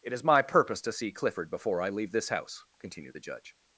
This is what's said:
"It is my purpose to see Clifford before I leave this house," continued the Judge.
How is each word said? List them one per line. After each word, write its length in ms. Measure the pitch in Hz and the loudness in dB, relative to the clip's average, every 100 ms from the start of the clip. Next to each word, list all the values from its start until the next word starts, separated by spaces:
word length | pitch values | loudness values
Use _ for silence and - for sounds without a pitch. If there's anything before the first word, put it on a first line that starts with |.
"It 120 | - | -6
is 100 | 120 | 0
my 180 | 151 143 | 6 6
purpose 400 | - 180 - 104 | 8 4 4 0
to 100 | - | -4
see 200 | - 110 | -4 -6
Clifford 380 | - - 92 80 | 0 -2 -2 -6
before 320 | 87 113 87 | -4 0 0
I 80 | 95 | 0
leave 220 | 101 101 | -2 0
this 180 | 107 - | -2 0
house," 360 | 90 - - - _ | -4 -4 -16 -18 _
continued 360 | 95 87 67 | -14 -14 -14
the 80 | 76 | -14
Judge. 360 | 73 62 - _ _ | -10 -12 -14 _ _